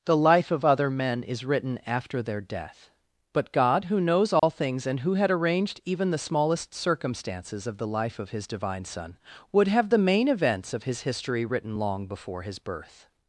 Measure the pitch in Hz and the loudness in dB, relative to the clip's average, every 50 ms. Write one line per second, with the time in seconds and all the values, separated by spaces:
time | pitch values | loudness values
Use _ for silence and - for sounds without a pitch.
0 | _ - 165 151 151 156 165 180 165 - 175 143 147 151 139 135 143 139 135 131 | _ 2 2 6 8 6 6 6 4 2 -2 2 4 4 4 4 2 0 0 0
1 | 131 131 120 123 - - 123 113 127 131 143 123 - 131 127 - _ 117 120 123 | -2 -2 -2 -2 -4 -6 -8 -6 -2 -2 -2 0 0 -2 -6 -6 _ -4 -4 -4
2 | - - - 127 113 117 107 104 101 - 107 90 78 76 - - - _ _ _ | -4 -4 -6 -4 -4 -4 -6 -6 -6 -6 -8 -8 -8 -10 -14 -20 -20 _ _ _
3 | _ _ _ _ _ _ _ 151 135 - - 143 127 123 131 185 196 175 214 202 | _ _ _ _ _ _ _ -4 -2 0 2 2 4 4 4 2 0 0 0 0
4 | 175 170 170 180 214 214 196 160 156 160 - - 151 131 127 131 - 135 131 131 | 2 2 4 2 2 4 4 4 4 2 0 -2 -4 -2 -2 -4 -2 -4 -4 -2
5 | 123 180 190 190 208 185 185 170 170 165 170 185 202 202 - - _ 180 185 170 | 0 0 2 2 2 2 2 2 2 2 2 2 0 -2 -4 -10 _ -6 -2 0
6 | 190 185 170 147 - - 165 151 151 156 165 165 - _ - - - 180 165 - | 0 0 0 -2 -2 -2 0 0 2 2 0 -2 -4 _ -12 -4 0 0 0 0
7 | - 131 117 - - 110 92 90 87 - 107 101 98 120 107 101 117 107 107 110 | -2 -6 -6 -6 -6 -8 -8 -8 -8 -8 -10 -6 -6 -8 -6 -4 -6 -4 -2 -2
8 | 113 117 - - 104 - - 107 101 - 117 98 107 98 95 95 92 - - 87 | -2 -2 -4 -8 -10 -6 -6 -8 -6 -8 -8 -6 -4 -4 -4 -6 -8 -10 -10 -10
9 | 82 82 - _ _ - - - - _ - 202 202 196 202 240 226 202 240 214 | -10 -10 -14 _ _ -20 -20 -20 -16 _ 2 2 4 4 4 2 4 4 4 4
10 | 190 185 190 208 247 294 269 190 165 127 107 95 - - - 113 - 131 123 - | 6 4 4 4 4 2 2 2 2 2 2 0 -4 -6 -8 -4 -4 -4 -4 -2
11 | - 139 120 - - - 123 117 117 113 127 123 - 110 107 104 107 101 98 95 | -2 -4 -4 -4 -4 -2 0 0 0 0 -2 -4 -4 -4 -4 -2 -2 -2 -2 -4
12 | 98 92 101 95 - - 90 90 90 101 95 - _ 98 90 78 - - - - | -6 -8 -10 -10 -8 -10 -10 -8 -8 -10 -12 -10 _ -8 -8 -8 -10 -16 -20 -20
13 | - _ _ _ _ | -20 _ _ _ _